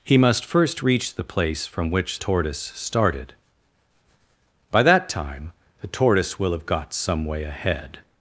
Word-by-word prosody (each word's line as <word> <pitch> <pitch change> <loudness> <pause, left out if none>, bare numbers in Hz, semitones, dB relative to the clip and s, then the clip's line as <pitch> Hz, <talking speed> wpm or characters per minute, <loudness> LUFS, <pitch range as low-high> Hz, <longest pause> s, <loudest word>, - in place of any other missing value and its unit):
He 135 - +5
must 125 -2 +5
first 170 -4 +2
reach 125 -2 +1
the - - -5
place 80 -1 -2
from 85 -3 -5
which 95 0 -2
tortoise 85 -6 -3
started. - - -1 1.4
By - - +5
that - - +6
time 75 +3 -7 0.3
the - - -10
tortoise 95 -7 +1
will 95 -3 -1
have 85 0 -6
got 80 -2 -3
some 80 -4 -2
way 75 0 -5
ahead. 75 0 -5
85 Hz, 155 wpm, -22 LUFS, 80-110 Hz, 1.4 s, that